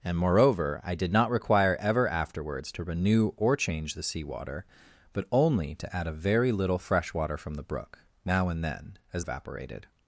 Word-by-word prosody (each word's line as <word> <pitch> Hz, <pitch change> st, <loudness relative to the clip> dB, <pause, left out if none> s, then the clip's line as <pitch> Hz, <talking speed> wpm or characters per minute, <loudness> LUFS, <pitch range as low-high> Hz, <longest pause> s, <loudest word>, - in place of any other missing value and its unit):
And, 85 Hz, -2 st, -2 dB
moreover, 90 Hz, -, +4 dB
I 90 Hz, -1 st, -4 dB
did 90 Hz, 0 st, -2 dB
not 110 Hz, +3 st, +5 dB
require 100 Hz, -6 st, +4 dB
ever 110 Hz, +4 st, +3 dB
afterwards 75 Hz, -5 st, -5 dB
to -, -, -7 dB
renew 105 Hz, +6 st, +2 dB
or 115 Hz, +6 st, +4 dB
change 80 Hz, -, -2 dB
the -, -, -10 dB
sea 80 Hz, -, -3 dB
water, 75 Hz, -, -9 dB, 0.5 s
but -, -, -4 dB
only 120 Hz, -, +3 dB
to -, -, -10 dB
add 85 Hz, -2 st, -3 dB
a -, -, -3 dB
very 105 Hz, +11 st, +2 dB
little 95 Hz, -4 st, 0 dB
fresh 90 Hz, -2 st, 0 dB
water 75 Hz, -2 st, -3 dB
from 75 Hz, -, -10 dB
the 75 Hz, -, -8 dB
brook, -, -, -9 dB, 0.3 s
now 90 Hz, 0 st, +2 dB
and 85 Hz, -1 st, -4 dB
then, 80 Hz, -3 st, -7 dB, 0.2 s
as 90 Hz, -1 st, -4 dB
evaporated. 85 Hz, -, -9 dB
90 Hz, 190 wpm, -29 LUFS, 80-110 Hz, 0.5 s, not